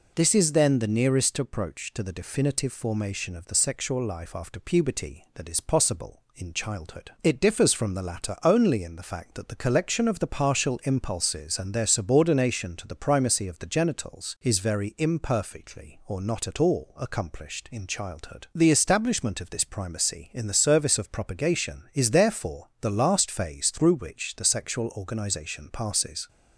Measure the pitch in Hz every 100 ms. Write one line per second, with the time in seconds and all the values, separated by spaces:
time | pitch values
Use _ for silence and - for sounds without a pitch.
0 | _ - 165 214 160 156 147 135 107 110
1 | 131 131 - - 131 - 85 - - -
2 | 95 85 - - 139 - 135 - 117 107
3 | 101 95 - 87 - - - - - 127
4 | 117 85 85 90 85 - - 175 143 -
5 | 71 71 _ - 82 82 - 156 - 92
6 | - - _ - 90 80 113 104 78 -
7 | - - 165 131 202 214 185 - 107 92
8 | 92 85 - 95 - 220 220 117 82 82
9 | - 90 - - - - - 135 - -
10 | 233 190 165 - 139 135 143 127 143 135
11 | - 90 - 80 76 - 95 110 110 -
12 | 98 135 165 139 127 - 90 82 - -
13 | - 143 123 - 95 85 87 156 170 -
14 | - - - - 131 98 107 104 104 -
15 | 156 165 - 117 95 - - - - -
16 | - 95 101 110 - - 170 120 - -
17 | 131 - 85 - 76 - - 117 92 -
18 | 98 78 - - - 160 165 147 - 196
19 | 233 220 113 87 104 104 - - 90 78
20 | - - - 131 107 95 - 156 147 -
21 | 101 - 107 92 151 165 - 71 - 139
22 | 117 151 220 220 117 71 - _ 113 101
23 | 147 202 - - 85 69 - - 160 165
24 | - - - - - 113 - - 113 -
25 | 92 110 104 85 78 - 76 - 110 -
26 | - - - _ _